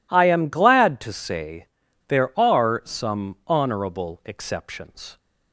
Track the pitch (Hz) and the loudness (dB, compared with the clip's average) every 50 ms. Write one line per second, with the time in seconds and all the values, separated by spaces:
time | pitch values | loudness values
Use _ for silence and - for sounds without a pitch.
0 | _ _ 175 180 180 180 170 165 165 147 - 151 196 240 262 262 233 190 139 - | _ _ 4 4 6 6 4 2 0 -2 0 4 4 6 6 6 4 4 2 -4
1 | - 117 98 - - - 95 82 78 78 80 82 - _ _ _ _ _ _ _ | -10 -12 -12 -12 -8 -6 -6 -6 -6 -8 -12 -14 -16 _ _ _ _ _ _ _
2 | _ _ 143 135 131 - _ - 233 240 196 131 117 113 113 - _ - - - | _ _ 0 0 0 0 _ 0 2 4 4 4 2 2 0 -2 _ -10 -12 -6
3 | 123 110 104 104 101 98 98 _ _ - 170 151 139 127 110 98 98 95 87 95 | -4 -4 -4 -4 -6 -8 -10 _ _ -2 0 0 0 0 -2 -2 -4 -6 -4 -6
4 | 90 85 82 _ _ - 98 - - - - 85 _ - - - 85 - _ - | -8 -8 -8 _ _ -16 -14 -14 -8 -8 -8 -8 _ -12 -16 -16 -16 -18 _ -20
5 | - - - _ _ _ _ _ _ _ | -20 -20 -20 _ _ _ _ _ _ _